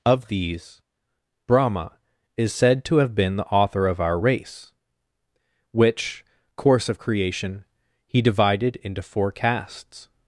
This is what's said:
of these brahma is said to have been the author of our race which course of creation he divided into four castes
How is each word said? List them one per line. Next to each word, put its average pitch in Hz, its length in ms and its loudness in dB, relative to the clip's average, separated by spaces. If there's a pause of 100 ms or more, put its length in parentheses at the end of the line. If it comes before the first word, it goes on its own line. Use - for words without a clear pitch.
of 123 220 2
these 87 540 -6 (640)
brahma 117 500 0 (400)
is 113 160 -2
said 127 320 2
to 165 120 0
have 135 160 2
been 98 220 0
the 98 100 -4
author 101 420 0
of 90 120 -2
our 85 200 0
race - 560 -4 (1000)
which - 540 0 (320)
course 131 320 2
of 113 100 -6
creation 98 640 -4 (400)
he 127 160 0
divided 107 560 2
into 95 260 -8
four 101 280 -2
castes - 760 -6 (180)